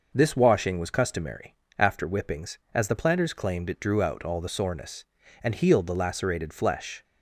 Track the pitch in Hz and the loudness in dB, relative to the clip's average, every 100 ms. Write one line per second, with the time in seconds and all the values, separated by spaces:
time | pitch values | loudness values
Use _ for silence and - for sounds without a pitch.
0 | _ 120 156 - 120 101 95 90 85 - | _ 2 2 6 6 6 2 -2 -2 -2
1 | 123 - 73 55 - _ _ - 101 - | -2 -2 -8 -10 -16 _ _ 0 2 2
2 | 80 101 - 76 87 - _ - 107 113 | -4 -4 -4 -8 -8 -14 _ -2 0 0
3 | 160 180 170 - 98 90 87 - 104 104 | 2 2 0 -2 -4 -2 -4 -4 0 2
4 | 87 60 82 85 87 - 95 85 - - | 2 -2 -4 -4 -4 -2 -2 -4 -10 -16
5 | - _ - - 123 104 180 135 87 90 | -20 _ -20 -6 -4 2 4 4 4 -2
6 | 90 - 95 85 80 - 107 69 - - | -2 -2 -2 -2 -6 0 0 0 -8 -14
7 | _ _ | _ _